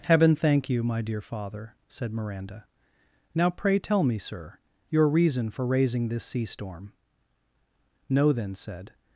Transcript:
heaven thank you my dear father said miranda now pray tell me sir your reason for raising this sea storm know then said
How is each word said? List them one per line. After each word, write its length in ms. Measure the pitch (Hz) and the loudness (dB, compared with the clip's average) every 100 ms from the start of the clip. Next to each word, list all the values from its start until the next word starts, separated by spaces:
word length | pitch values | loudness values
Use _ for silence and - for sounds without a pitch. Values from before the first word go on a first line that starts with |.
heaven 300 | - 165 160 | 4 6 6
thank 320 | 151 156 147 131 | 6 4 2 2
you 140 | 120 | -2
my 220 | 117 113 | 0 -2
dear 180 | 110 107 | -2 -6
father 540 | - 110 101 107 110 _ _ | -6 -8 -8 -10 -12 _ _
said 240 | - 117 | -10 -6
miranda 540 | 110 107 98 95 104 - _ _ _ _ _ _ | -4 -6 -6 -10 -12 -20 _ _ _ _ _ _
now 160 | 165 175 | 0 0
pray 260 | 175 202 196 | 0 0 0
tell 240 | - 208 | 0 2
me 160 | 139 107 | 2 0
sir 400 | - 98 85 - _ _ _ | -6 -12 -14 -18 _ _ _
your 180 | 156 151 | 2 4
reason 440 | 156 170 127 110 | 4 2 2 -4
for 140 | - | -2
raising 420 | 123 131 131 120 117 | 0 2 2 0 -2
this 180 | 117 | -4
sea 220 | - 123 110 | -4 -6 -6
storm 460 | - 98 87 98 _ _ _ _ _ _ _ _ _ _ _ _ | -8 -10 -12 -16 _ _ _ _ _ _ _ _ _ _ _ _
know 240 | 135 151 | 2 4
then 220 | 123 101 | 2 -4
said 380 | 95 - 87 98 _ _ | -8 -10 -12 -14 _ _